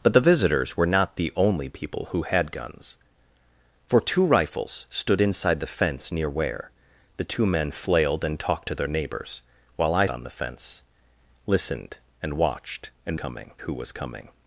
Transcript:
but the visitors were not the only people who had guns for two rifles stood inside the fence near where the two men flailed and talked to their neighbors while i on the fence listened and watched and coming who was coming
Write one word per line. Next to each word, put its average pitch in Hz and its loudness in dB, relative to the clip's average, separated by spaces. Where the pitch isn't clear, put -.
but 107 4
the 127 8
visitors 104 4
were 85 2
not 95 2
the 85 -2
only 90 2
people - -8
who 85 -2
had 85 0
guns - -10
for 123 8
two - 4
rifles - 0
stood - 0
inside 95 2
the - -4
fence 76 -2
near 80 -2
where 69 -4
the - -4
two 113 0
men 78 0
flailed 78 2
and 76 -2
talked - -2
to 80 -4
their 73 -4
neighbors 73 -6
while 80 2
i 98 4
on 62 -6
the 62 -10
fence - -8
listened 76 0
and 78 -4
watched - -2
and 85 -4
coming 60 -8
who - -6
was 62 -6
coming 58 -10